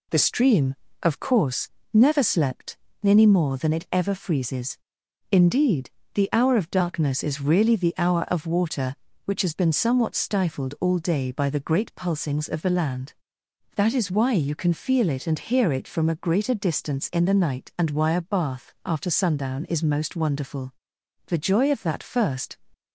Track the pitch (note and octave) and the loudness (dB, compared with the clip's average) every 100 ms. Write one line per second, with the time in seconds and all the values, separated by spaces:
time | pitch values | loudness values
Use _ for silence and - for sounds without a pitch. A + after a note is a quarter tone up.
0 | _ D#3+ - - C4 G3 C3+ C3+ - - | _ -2 0 2 4 4 2 -2 -14 -2
1 | E3 - - B3 C#3 - - - _ G#3+ | -2 -2 0 2 2 -4 -10 -16 _ 4
2 | C4+ D4 B3 - C#3 - - - - _ | 4 4 0 0 0 -2 -14 -20 -20 _
3 | G3 G#3 G#3+ G3 C#3+ C3+ D#3 D#3+ - F#3 | 4 6 6 6 2 0 0 -2 -2 -2
4 | F3+ F#3+ - D3 B2+ C3 B2+ - _ _ | -2 -4 -2 -2 -2 -6 -6 -12 _ _
5 | _ _ _ F#3 F3 B3 D4 D3+ C3 _ | _ _ _ 4 4 4 2 0 -4 _
6 | _ - G3 A3 B3+ B3 E3 F#3 F3 E3+ | _ -2 0 2 2 0 0 0 0 0
7 | D3 C3 D3+ C#3+ C#3 F3 A3+ A3 E3+ - | -2 0 -4 -2 2 2 4 2 0 0
8 | F3 F3 - E3 D#3+ E3+ F3 - C3 C#3 | 0 0 0 -4 -2 -2 -2 -2 -4 -6
9 | - - - G3+ E3+ - E3+ - A#3 B3 | -18 -12 -6 -4 -4 0 0 2 0 0
10 | A#3+ - - G3+ F3+ - C3 - F3+ F#3 | 0 -4 -4 -2 -2 -2 -6 -2 -2 0
11 | E3+ D3+ B2+ B2+ C#3 C#3+ C#3 D#3+ A3+ - | 0 -2 -2 -2 -2 -2 -2 -2 -2 -8
12 | F3+ D#3 - D3 D3+ D#3+ F#3+ F3+ D3+ B2+ | -6 -4 -4 -4 -4 -4 -2 0 -2 -4
13 | C3+ _ _ _ _ _ _ - G#3+ C4 | -10 _ _ _ _ _ _ -2 0 0
14 | G3+ F#3+ B3 G#3+ C#3 D3+ F3 E3 - C4 | -2 0 0 0 -2 0 -2 -2 0 0
15 | F#3+ C3 - D#3 - C4 G#3 C3 - - | 2 0 -2 -4 0 0 2 0 -4 -2
16 | D#3+ D#3+ E3+ F3 G#3+ A3+ F#3+ - - C#3 | -2 -2 0 0 0 -2 -2 -2 -4 -4
17 | - E3+ F3 G3 E3 B2+ - - D#3+ D3 | -2 0 2 2 2 -2 -8 -4 -2 0
18 | D#3 F3 E3+ G3 D3 B2+ - _ - D#3 | 0 0 0 -2 -2 -4 -12 _ -4 -4
19 | F3+ - F3+ D3 C3+ C3+ C#3+ D#3+ D#3 D3 | -2 -2 0 0 -2 -4 -4 -2 0 0
20 | D#3 E3+ D#3 C#3+ C#3 C#3 C3 _ _ _ | -2 -2 -2 -2 -4 -6 -8 _ _ _
21 | _ _ _ E3 - G3 C#4+ C#4 F3 - | _ _ _ -4 0 2 2 0 -2 -4
22 | - B3 F#3+ C3 - - - _ _ | -4 -2 0 -2 -8 -14 -20 _ _